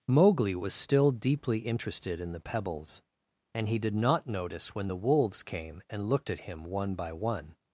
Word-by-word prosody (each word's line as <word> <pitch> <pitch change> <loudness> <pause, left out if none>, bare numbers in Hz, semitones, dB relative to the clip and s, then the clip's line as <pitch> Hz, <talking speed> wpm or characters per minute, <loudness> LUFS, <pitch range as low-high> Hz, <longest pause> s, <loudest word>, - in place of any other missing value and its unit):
Mowgli 140 - +7
was 90 +2 -2
still 140 0 +6
deeply 125 -1 0
interested 110 -6 -3
in 85 -1 -6
the 85 - -8
pebbles, 85 -6 -5 0.5
and 110 -2 -2
he 115 - +2
did 110 -1 -1
not 125 +10 +3
notice 95 -8 -4
when 100 -2 -4
the 95 - -3
wolves 120 +1 +3
came 80 +3 -9
and 105 -1 -5
looked 140 +3 +1
at - - -3
him 80 - -10
one 95 +2 -3
by 85 -2 -5
one. 80 -4 -4
105 Hz, 185 wpm, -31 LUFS, 90-120 Hz, 0.5 s, Mowgli